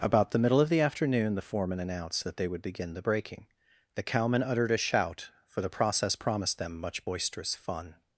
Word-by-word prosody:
About 105 -3 +4
the 115 - +3
middle 120 +3 +6
of 150 +1 +6
the 165 -2 +5
afternoon 130 -8 +2
the 95 - -4
foreman 95 -3 -3
announced 90 -2 -3
that - - -8
they 90 - -1
would 90 -1 -7
begin 90 -2 -7
the 95 - -9
breaking. 110 0 -2 0.5
The - - -4
cowmen 120 +2 +2
uttered 120 -3 +1
a 115 - +5
shout, - - 0 0.2
for - - -5
the - - -3
process - - +2
promised 100 -3 -1
them 85 0 -7
much 85 0 -6
boisterous - - -2
fun. 80 0 -8
105 Hz, 205 wpm, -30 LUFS, 90-120 Hz, 0.5 s, middle